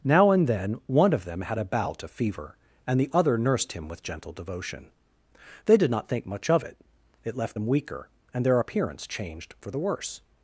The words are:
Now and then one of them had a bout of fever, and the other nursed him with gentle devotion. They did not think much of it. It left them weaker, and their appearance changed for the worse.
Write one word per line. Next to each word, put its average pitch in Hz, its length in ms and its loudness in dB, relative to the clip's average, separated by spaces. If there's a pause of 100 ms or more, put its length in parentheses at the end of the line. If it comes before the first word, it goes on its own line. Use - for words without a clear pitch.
Now 180 280 6
and 185 160 4
then 104 400 -2
one 160 260 4
of 95 120 -2
them 87 160 -6
had 107 160 -4
a 107 80 -4
bout 95 380 -4
of - 60 -12
fever, 95 480 -6 (300)
and 131 120 2
the 135 120 0
other 156 260 4
nursed 123 360 0
him 78 140 -10
with 82 160 -12
gentle 80 280 -10
devotion. 87 600 -12 (760)
They 220 120 8
did 156 140 2
not - 160 -2
think 120 180 -2
much 98 240 -6
of 160 140 4
it. - 140 -14 (460)
It 117 120 -6
left 113 200 -4
them 107 120 -4
weaker, 123 440 -2 (240)
and 123 120 -2
their 127 140 6
appearance 117 500 -2
changed 85 540 -10
for 101 100 -12
the 127 80 -6
worse. - 420 -6 (220)